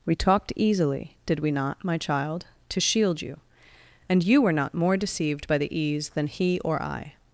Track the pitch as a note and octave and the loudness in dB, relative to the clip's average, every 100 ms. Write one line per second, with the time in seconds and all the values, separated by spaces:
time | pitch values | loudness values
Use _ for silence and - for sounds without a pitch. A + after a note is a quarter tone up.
0 | - E3 - F#3+ - - G#3+ G3 D3+ C3+ | 0 2 4 4 0 0 2 2 0 -2
1 | - _ - D3+ D3+ C#3+ C#3 - F#3 D#3+ | -8 _ -4 -2 0 0 -2 -4 -4 -4
2 | - C#3+ D3 E3+ - _ _ - - A3 | -2 -2 -2 -6 -10 _ _ -4 0 2
3 | G#3 D#3 - C#3+ _ _ - - - - | 0 0 -8 -14 _ _ -20 -20 -20 -20
4 | - F#3 F3 C#4 A3 D#3 C3+ E3+ F3 F#3+ | 0 2 6 6 6 2 0 0 0 0
5 | G3 - D#3 C#3+ - D3 C#3+ D#3+ D3+ D3 | -2 -2 -2 -4 0 0 0 -2 -2 -2
6 | D3+ - D3 - F3+ F3+ E3 D#3 D3 C3+ | -4 -4 -4 0 0 0 -2 -4 -4 -8
7 | D3 - _ | -12 -18 _